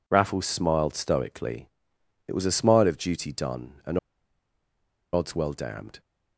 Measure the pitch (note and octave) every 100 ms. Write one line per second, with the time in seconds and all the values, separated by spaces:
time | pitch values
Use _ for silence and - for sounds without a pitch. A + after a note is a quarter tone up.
0 | _ G2 G2+ F#2+ - - E2+ D#2+ D2+ -
1 | - D2+ A#1+ - A#1+ A#1 - _ _ _
2 | _ _ - - F#2 - A2+ A2+ G2 D2
3 | F#2 E2+ D2 C#2 C#2+ B1 B1+ C2+ - F2
4 | _ _ _ _ _ _ _ _ _ _
5 | _ F2 D#2+ E2 D2+ C#2+ B1+ G#1+ G#1 -
6 | _ _ _